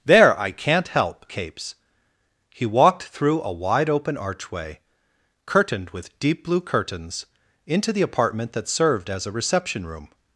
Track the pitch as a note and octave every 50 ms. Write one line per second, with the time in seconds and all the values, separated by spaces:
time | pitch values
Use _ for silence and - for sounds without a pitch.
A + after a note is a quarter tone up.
0 | _ - F3 A3 G#3 C3+ G2+ - G#2 G2 F#2 - - C#3+ D#3 F3+ F3+ - - D3
1 | A2 - - _ - _ - G#2 F#2 D#2+ _ - - - - _ _ _ _ _
2 | _ _ _ _ _ _ _ _ _ _ _ - B2+ A2 G#2 B2 D3 F3+ F#3 -
3 | - - - - C#3+ D3 D#3 D#3+ - G#2 F2+ E2+ F2+ F#2 A2 C3+ D#3 D#3 D3 D3
4 | D3 D#3+ D3 - G2 G2 F#2+ - - - - F2 E2 D#2+ D2+ _ _ _ _ _
5 | _ _ _ _ _ _ _ _ _ - - F#3+ G3 - A#2+ G2 F#2 - - F2+
6 | F2 - _ _ - C#3+ E3 - _ E3 F3 F3+ F3 - - A#2 G2 - G2 E2+
7 | E2 E2 - - - _ _ _ _ _ _ _ _ - D3 G3 G#3 A3+ G#3 G3+
8 | F3 - - - A#2 A2 - A2 A#2 A2+ - A#2 - - - - D#3+ D#3 C3+ G2+
9 | F2+ - G2 F#2+ - G#2 G2 A#2 - - - F3+ F#3 - - A2+ F2+ D#2+ E2 D#2
10 | D2+ - _ _ _ _ _